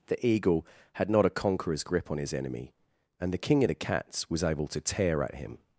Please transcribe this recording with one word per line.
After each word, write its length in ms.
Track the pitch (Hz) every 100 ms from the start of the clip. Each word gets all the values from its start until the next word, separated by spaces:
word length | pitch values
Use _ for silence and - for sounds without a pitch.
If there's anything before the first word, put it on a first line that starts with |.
| -
The 180 | -
Eagle 400 | 123 110 92 82 - - _
had 160 | - 95
not 160 | 107
a 40 | 95
conqueror's 540 | - 104 92 - 78
grip 280 | - 85 -
on 60 | 76
his 160 | 71
enemy 400 | 71 67 60 65 _ _ _ _ _
and 100 | 90
the 60 | 90
King 260 | - 147
of 60 | 113
the 60 |
Cats 560 | 78 - 85 - - -
was 120 | 82
able 240 | 85 76 73
to 120 | 76
tear 420 | - - 92 78
at 140 | 67 71
him. 220 | 58 58 _